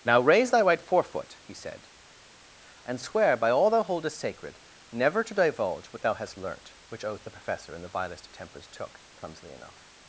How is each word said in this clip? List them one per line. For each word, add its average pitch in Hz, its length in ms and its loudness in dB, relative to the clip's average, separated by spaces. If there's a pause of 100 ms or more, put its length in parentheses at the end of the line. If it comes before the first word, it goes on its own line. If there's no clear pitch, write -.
"Now 120 160 6
raise 180 300 6
thy 240 120 6
right 175 200 4
forefoot," - 600 -2
he 98 100 -18
said, - 340 -14 (960)
"and 123 160 -8
swear 196 340 2
by 113 140 2
all 151 200 4
thou 226 140 2
holdest 165 340 -4
sacred 90 420 -10 (340)
never 143 280 2
to 226 120 -8
divulge 117 540 0
what - 160 -14
thou 110 100 2
hast - 240 -8
learnt" 92 360 -10 (140)
which - 160 -14
oath 107 220 -8
the 110 60 -12
Professor, - 440 -10
in 85 60 -12
the 87 100 -14
vilest 90 360 -8
of - 60 -20
tempers, 90 360 -16
took, - 340 -14 (140)
clumsily 80 380 -16
enough. - 360 -20 (200)